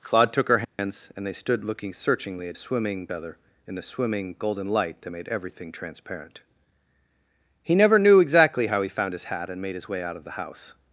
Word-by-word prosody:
Claude - - +4
took - - +1
her - - +5
hands 100 -1 -7
and 100 - -9
they 95 - -5
stood 120 +3 -2
looking 105 -2 -7
searchingly 90 0 -3
at 85 - -10
swimming 105 -7 -4
other - - -9 0.3
in 95 - -10
the 90 - -8
swimming 105 -8 -4
golden 100 -2 -4
light 105 -6 -2
that - - -10
made 85 0 -11
everything 90 -6 -8
transparent. - - -12 1.2
He 170 - 0
never 215 +3 +8
knew 200 -1 +9
exactly 155 -7 +6
how 100 -2 0
he 95 - -3
found 95 -2 -3
his 90 - -8
hat 85 +2 -7
and 95 +1 -9
made 95 -1 -6
his 90 - -11
way 90 - -5
out 85 -1 -7
of - - -20
the - - -14
house. - - -11
100 Hz, 210 wpm, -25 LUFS, 90-115 Hz, 1.2 s, knew